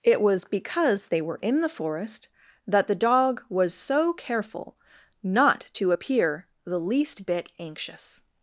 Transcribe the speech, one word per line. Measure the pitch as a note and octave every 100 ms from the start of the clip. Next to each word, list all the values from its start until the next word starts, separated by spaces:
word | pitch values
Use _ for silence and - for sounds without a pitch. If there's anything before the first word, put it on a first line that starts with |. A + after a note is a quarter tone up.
It | - -
was | G#3 F#3+
because | - G3+ - E4+ D#4+ G3 C3+
they | E3
were | D#3+ -
in | G#3+ C#4+
the | E4
forest | - D#3 D#3 A3 - - _ _ _ -
that | G3+ F#3+
the |
dog | F3+ A#3 B3+ C4 A#3+ -
was | F#3 F3+
so | - - C#4 E4+
careful | E4+ - A#3 G#3 - - _ _ _ _ _
not | F#3+ G3+ C#4+ - -
to | - F#3
appear | F3 - C4 E3 D3+ _ _
the | - F3+
least | E3+ C4 D4 - F#3+
bit | F3 - -
anxious. | E3 D#3 - - - - _ _